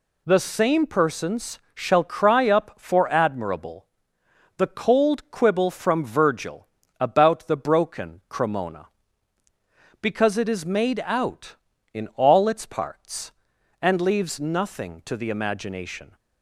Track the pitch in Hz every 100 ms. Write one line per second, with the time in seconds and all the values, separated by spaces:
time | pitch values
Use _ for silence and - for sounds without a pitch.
0 | _ _ 160 185 - - 226 311 302 196
1 | 160 - 165 233 - - _ - - 185
2 | 160 - 202 247 247 208 - _ - 180
3 | 135 156 160 135 104 87 85 82 _ _
4 | _ _ _ _ _ - 185 - - 254
5 | 294 294 _ - 233 185 185 - - 165
6 | 131 117 151 113 87 73 _ _ _ _
7 | 127 147 156 165 - 151 147 160 165 -
8 | 87 85 _ - 117 104 85 80 76 _
9 | _ _ _ _ _ _ _ _ _ _
10 | 214 - 220 196 226 214 160 196 240 214
11 | - 233 208 - - - _ _ _ 110
12 | 107 - 131 180 214 220 - - 76 -
13 | _ - - _ _ _ _ _ 180 185
14 | 180 208 170 - 147 170 196 - 92 82
15 | - 117 113 104 107 101 104 92 90 -
16 | - _ _ _